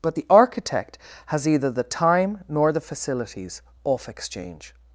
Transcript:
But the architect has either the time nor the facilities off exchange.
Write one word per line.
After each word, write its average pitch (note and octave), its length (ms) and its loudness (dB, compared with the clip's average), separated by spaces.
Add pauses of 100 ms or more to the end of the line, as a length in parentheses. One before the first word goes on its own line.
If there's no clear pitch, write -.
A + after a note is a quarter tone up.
But D#3+ 140 -4
the - 160 -8
architect G3 680 4 (280)
has D3+ 200 -2
either C#3+ 240 2
the A#2+ 140 -2
time F#3 640 0
nor D3+ 240 2
the D#3 80 -2
facilities A#2+ 800 -8 (220)
off - 240 -2
exchange. F2+ 680 -14 (200)